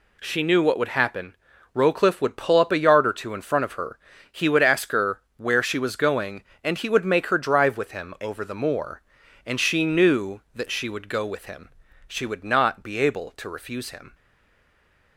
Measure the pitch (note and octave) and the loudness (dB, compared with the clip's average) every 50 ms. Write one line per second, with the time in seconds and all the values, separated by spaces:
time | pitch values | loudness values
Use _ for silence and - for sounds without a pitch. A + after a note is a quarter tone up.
0 | _ _ _ _ - - - E3+ D#3 D#3+ F3+ F3 D#3 D#3 - - A#2+ - - C3+ | _ _ _ _ -12 -6 -4 -2 0 2 2 4 4 2 2 0 -2 -2 0 0
1 | B2 A#2 - F#2+ F2+ F2+ _ _ _ _ _ _ _ _ _ B2 C3 D#3 D#3+ - | 0 0 -2 -8 -12 -12 _ _ _ _ _ _ _ _ _ 2 2 2 4 4
2 | G3+ F#3+ F3 - C#3+ A#2+ - - - - E3+ E3 E3+ E3+ F#3 D#3+ D3+ D#3 D3+ D3+ | 2 2 4 2 -2 -2 -2 -4 0 4 4 4 4 4 0 2 6 6 6 6
3 | C3+ A#2 G#2 - - A#2 G#2+ G2 - - D3 C#3+ B2 G#2+ - - F2 - - _ | 6 2 -4 -4 -10 -10 -10 -10 -4 -2 -2 0 0 -2 -6 -8 -8 -8 -10 _
4 | _ _ - - - _ _ - E3+ D#3 D3 D3 C#3+ B2+ C3+ C3+ - - - A2+ | _ _ -20 -20 -20 _ _ -2 0 2 4 6 6 6 4 2 0 -2 0 0
5 | G2+ G2+ G2 _ _ _ _ _ A2 A#2+ A#2+ B2 A#2+ - - C3+ B2+ B2 G#2+ - | 0 0 -4 _ _ _ _ _ -2 2 2 2 2 0 -2 -2 -2 -4 -2 0
6 | D3 D3 D3 B2 G2+ G2 G2+ G2 _ _ _ _ - D3+ F3 - - A3+ A3 A3 | 0 0 2 0 -4 -6 -10 -14 _ _ _ _ -6 -4 -4 -4 -2 2 2 2
7 | E3+ F#3 F3+ F3 - - F3+ E3 C#3 C#3 C#3+ C#3+ C#3 C#3 A#2 A2+ G#2 - - G2 | 2 2 0 0 2 0 -2 -2 0 2 4 4 4 4 2 -2 -8 -8 -8 -12
8 | E2+ F2 - - G#2 A2 G2+ G#2 G#2 F#2+ G2 G2+ B2+ D#3 C#3 G#2 D#2+ - - - | -12 -12 -12 -8 -8 -8 -6 -8 -8 -8 -6 -4 -2 -2 -2 -2 -4 -8 -12 -18
9 | _ _ _ _ _ _ - _ _ A#2 B2 B2+ - - E3 E3 D#3+ D#3+ D#3 E3 | _ _ _ _ _ _ -20 _ _ -6 -4 -2 -2 0 0 0 0 0 2 4
10 | F3+ F3 D3 A#2 G2+ G2 G2 G#2 _ _ _ A2+ A2+ - - - B2+ A#2 G#2 G#2 | 4 4 4 2 -2 -6 -10 -12 _ _ _ -10 -8 -6 -6 -8 -6 -6 -8 -10
11 | G2 G2+ A#2 A2 G#2+ G#2 G2 - - - F2 C#2 - - _ - _ _ - - | -10 -6 -4 -4 -4 -4 -8 -12 -14 -16 -16 -16 -18 -20 _ -20 _ _ -20 -20
12 | - - - - C3 A2+ G#2+ F#2 G2 G#2 A#2+ C3+ C3 A2+ - - - G#2+ G#2 A2 | -20 -12 -8 -8 -6 -6 -6 -8 -4 0 2 2 2 0 -2 -6 -12 -10 -4 0
13 | C3+ D3 A2 F#2+ E2+ - _ - - G2 E2+ D#2 - - A#2+ B2 A#2+ - - - | 0 0 0 -2 -12 -12 _ -14 -12 -12 -12 -12 -12 -10 -10 -10 -10 -12 -16 -16
14 | - - _ _ _ _ _ _ _ _ _ _ _ _ _ _ _ _ _ _ | -20 -20 _ _ _ _ _ _ _ _ _ _ _ _ _ _ _ _ _ _
15 | _ _ _ | _ _ _